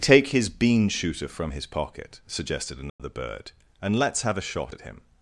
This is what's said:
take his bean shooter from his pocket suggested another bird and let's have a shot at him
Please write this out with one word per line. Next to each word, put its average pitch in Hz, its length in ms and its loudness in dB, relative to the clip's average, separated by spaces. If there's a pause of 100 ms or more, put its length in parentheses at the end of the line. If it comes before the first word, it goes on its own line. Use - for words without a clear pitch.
take 139 280 8
his 120 200 2
bean 117 400 4
shooter 78 380 -4
from 80 240 -6
his 71 180 -10
pocket - 580 -8
suggested 71 540 -8
another 67 300 -12
bird 58 420 -12 (300)
and 104 180 0
let's - 240 -2
have 107 140 -2
a - 100 -8
shot 71 300 -8
at - 100 -18
him 55 220 -18 (180)